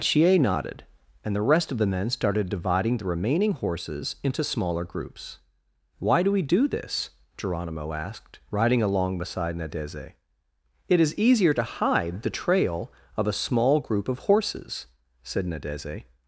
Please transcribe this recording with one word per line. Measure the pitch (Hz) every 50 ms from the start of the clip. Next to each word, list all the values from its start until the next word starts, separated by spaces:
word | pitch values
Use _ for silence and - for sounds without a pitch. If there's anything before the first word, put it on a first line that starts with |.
Chie | - - - 147 160 180 190 180
nodded, | 135 104 92 78 64 - - - - - - _ _ _ _ _ _
and | 110 101
the | 104
rest | 104 123 151 175 170 -
of | 139
the | 110 107
men | 98 95 92 95 120
started | 123 - - 104 98 107 101 90
dividing | 101 90 87 98 90 92 95 117 123
the | 113 98
remaining | 92 87 85 92 113 143 175 208 214 180
horses | 131 120 92 85 80 - - 76 73 - - - - -
into | 139 - - 147
smaller | - - 117 98 87 85 85 87
groups. | - - 87 - - - - - - - - _ _ _ _ _ _ _ _ _ _ _ _
"Why | - 101 123 156 185
do | 196
we | 202 196
do | 160 131 180 214 269
this?" | 277 - 80 - - - - - - _ _ _ _ _
Geronimo | - - 95 87 85 87 82 80 80 76 78 78
asked, | 76 80 95 110 - - _ - - _ _
riding | - 101 113 120 123 120
along | 110 101 98 95 92 92 95 87
beside | 85 - - 92 85 85 85
Nadeze. | 85 82 78 - 80 76 76 80 76 67 - - _ _ _ _ _ _ _ _ _ _ _ _ _ _
"It | - 185 170
is | 165 151 - -
easier | 214 247 254 220 196 156
to | 143 - 113 - - -
hide | 214 277 247 127 85 85 87 101
the | - 110 - -
trail | - - 180 196 143 92 85 85 104 - _ - _ _ -
of | - 101
a | 104 104 -
small | - - 127 117 117 131 147 151
group | 139 - 113 104 98
of | - 127 - -
horses," | - 202 220 208 - - - - - - - - - _ _ _ _ _ _ _
said | - - 98 92
Nadeze. | 90 82 76 71 73 73 73 - 73 78 104 - _ _ _ _